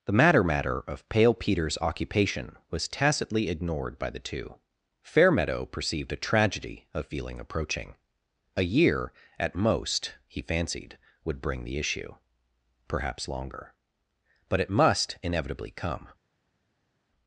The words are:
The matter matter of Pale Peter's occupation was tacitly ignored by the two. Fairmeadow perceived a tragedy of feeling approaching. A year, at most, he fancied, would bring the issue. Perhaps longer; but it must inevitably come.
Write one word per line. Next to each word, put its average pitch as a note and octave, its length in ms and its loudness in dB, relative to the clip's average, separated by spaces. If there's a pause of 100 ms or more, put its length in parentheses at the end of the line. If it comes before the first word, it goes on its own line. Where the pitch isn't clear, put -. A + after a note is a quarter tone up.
The G2 120 4
matter D3 260 8
matter C#2+ 440 2
of - 220 -8
Pale A2+ 260 6
Peter's E2 440 0
occupation E2 760 0 (160)
was - 160 -4
tacitly A2+ 640 0
ignored D#2 500 -4
by B1+ 100 -2
the B1 100 -8
two. - 360 -8 (480)
Fairmeadow D#2+ 640 4
perceived - 440 -6
a - 140 -6
tragedy G2+ 680 0
of D2+ 140 -4
feeling B1+ 340 -8
approaching. A#1+ 580 -6 (600)
A G2 60 0
year, F2+ 500 2 (280)
at D#2+ 160 -2
most, F#2 580 -2 (140)
he - 160 -10
fancied, - 560 -4 (260)
would C#2+ 160 -4
bring C2 240 -4
the C2 140 -4
issue. - 340 -6 (760)
Perhaps C2+ 400 -4
longer; C2 460 -8 (760)
but F#2 120 2
it F2 80 -2
must A2+ 540 2
inevitably C#2 480 -4
come. - 380 -6 (1160)